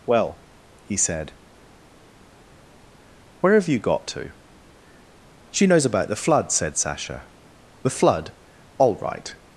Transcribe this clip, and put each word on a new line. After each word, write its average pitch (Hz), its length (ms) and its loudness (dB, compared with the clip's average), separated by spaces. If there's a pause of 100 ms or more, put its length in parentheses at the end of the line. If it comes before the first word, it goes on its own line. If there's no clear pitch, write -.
Well," 104 320 0 (440)
he 101 140 -6
said;" 78 360 -4 (2000)
where 180 120 4
have 202 160 4
you 139 100 2
got 90 300 -2
to?"" 67 240 -12 (1160)
She - 160 2
knows 175 180 4
about 104 240 0
the 104 80 -4
Flood," 135 340 0
said 80 280 -2
Sasha." 71 500 -8 (540)
The 131 80 0
Flood? 98 420 0 (460)
All 123 180 4
right. - 400 -10 (200)